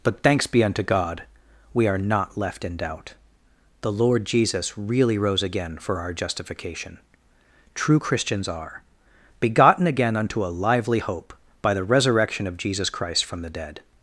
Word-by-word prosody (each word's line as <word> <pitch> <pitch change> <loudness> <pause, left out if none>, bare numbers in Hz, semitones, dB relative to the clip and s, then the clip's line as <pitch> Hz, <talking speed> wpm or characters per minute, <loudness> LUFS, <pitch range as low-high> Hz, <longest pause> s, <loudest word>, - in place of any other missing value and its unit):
But - - -1
thanks 145 -2 +5
be 120 -2 +4
unto 105 0 0
God, 85 -3 -1 0.5
we 115 -2 +3
are 95 -1 +1
not 100 0 -1
left 95 -3 -5
in 85 - -7
doubt. - - -8 0.7
The 110 - -2
Lord 115 +1 +2
Jesus 110 -4 0
really" 115 +2 +1
rose 100 -2 +1
again 90 -4 -5
for 95 - -5
our 85 +1 -7
justification." 85 - -7 0.8
True 155 0 +4
Christians 115 -8 -2
are" 80 -4 -9 0.6
begotten 120 +9 +6
again 125 -7 +1
unto 110 0 -2
a - - -4
lively 115 +6 +1
hope 110 - -6 0.3
by 105 -2 +2
the 95 - -2
resurrection 115 -3 +3
of 90 -1 -7
Jesus 95 +1 -2
Christ - - -1
from 85 - -10
the 85 - -9
dead." 80 -2 -11
105 Hz, 165 wpm, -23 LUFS, 90-115 Hz, 0.8 s, begotten